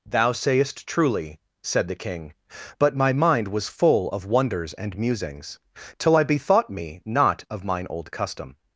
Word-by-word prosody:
"Thou 120 - +2
sayest 135 +3 0
truly," 95 - -1 0.2
said - - 0
the 95 - -4
king, 85 -4 -9 0.5
"but 145 -1 +4
my 135 -1 +3
mind 140 -8 +3
was 105 0 -3
full - - +3
of 100 -1 -5
wonders 105 - 0
and 105 -3 -8
musings, 105 -11 -4 0.4
till 160 0 +4
I 160 -1 +7
bethought 175 +9 +3
me 85 -2 -9
not 120 +6 +2
of 105 -3 -8
mine 90 -2 -3
old 85 -2 -9
custom." 65 +2 -7
105 Hz, 165 wpm, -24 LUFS, 90-140 Hz, 0.5 s, I